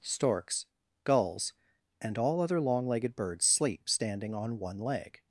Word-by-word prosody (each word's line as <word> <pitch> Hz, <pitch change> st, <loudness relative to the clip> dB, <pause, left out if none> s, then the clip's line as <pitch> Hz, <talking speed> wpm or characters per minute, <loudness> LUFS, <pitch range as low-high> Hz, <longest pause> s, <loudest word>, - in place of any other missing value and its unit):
Storks, -, -, 0 dB, 0.4 s
gulls -, -, +2 dB, 0.5 s
and 110 Hz, -1 st, -5 dB
all 140 Hz, +9 st, +2 dB
other 175 Hz, 0 st, +1 dB
long 125 Hz, -4 st, +1 dB
legged 120 Hz, 0 st, -1 dB
birds 90 Hz, -5 st, 0 dB
sleep -, -, +5 dB
standing 105 Hz, -1 st, 0 dB
on 110 Hz, +2 st, -5 dB
one 95 Hz, -1 st, -8 dB
leg. 130 Hz, +6 st, -5 dB
115 Hz, 145 wpm, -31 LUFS, 105-125 Hz, 0.5 s, sleep